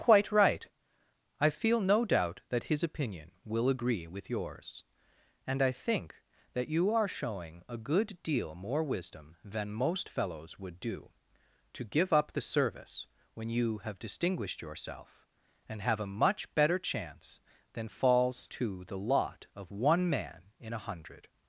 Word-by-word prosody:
"Quite 210 Hz, -2 st, +8 dB
right. 210 Hz, -2 st, +5 dB, 0.7 s
I 155 Hz, +1 st, +6 dB
feel 230 Hz, +8 st, +2 dB
no 210 Hz, +3 st, +4 dB
doubt 90 Hz, -, +2 dB
that 120 Hz, +5 st, 0 dB
his 150 Hz, -, +2 dB
opinion 105 Hz, -, -4 dB
will 115 Hz, +3 st, +1 dB
agree 120 Hz, -9 st, 0 dB
with 95 Hz, +4 st, -10 dB
yours; -, -, -5 dB, 0.6 s
and 135 Hz, +1 st, -1 dB
I 130 Hz, -1 st, +5 dB
think 185 Hz, -, -3 dB, 0.3 s
that 125 Hz, 0 st, -1 dB
you 170 Hz, +6 st, +3 dB
are 225 Hz, -2 st, +3 dB
showing 85 Hz, -, -6 dB
a 120 Hz, -, -5 dB
good 175 Hz, -, 0 dB
deal 125 Hz, -, -1 dB
more 120 Hz, -, -1 dB
wisdom 85 Hz, -, -6 dB
than 105 Hz, 0 st, -4 dB
most 135 Hz, -, 0 dB
fellows 80 Hz, -3 st, -4 dB
would 90 Hz, -3 st, -10 dB
do, -, -, -6 dB, 0.6 s
to -, -, -6 dB
give 155 Hz, -, +1 dB
up 150 Hz, -1 st, +5 dB
the -, -, -2 dB
service -, -, +1 dB, 0.3 s
when 115 Hz, 0 st, -5 dB
you 115 Hz, -2 st, +1 dB
have 105 Hz, -2 st, -8 dB
distinguished 170 Hz, -, 0 dB
yourself, -, -, -7 dB, 0.4 s
and 110 Hz, -2 st, -7 dB
have 115 Hz, -3 st, +2 dB
a 105 Hz, -, -3 dB
much 125 Hz, -, +1 dB
better 155 Hz, +4 st, +5 dB
chance 100 Hz, -, -4 dB, 0.3 s
than 115 Hz, -1 st, -5 dB
falls 125 Hz, +1 st, +4 dB
to 100 Hz, -7 st, -4 dB
the 95 Hz, -, -7 dB
lot 115 Hz, +8 st, 0 dB
of 100 Hz, -2 st, -12 dB
one 150 Hz, -, +3 dB
man 100 Hz, -, -3 dB
in 115 Hz, -1 st, -9 dB
a 115 Hz, -, -3 dB
hundred. 95 Hz, -9 st, -10 dB
120 Hz, 160 wpm, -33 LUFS, 100-155 Hz, 0.7 s, Quite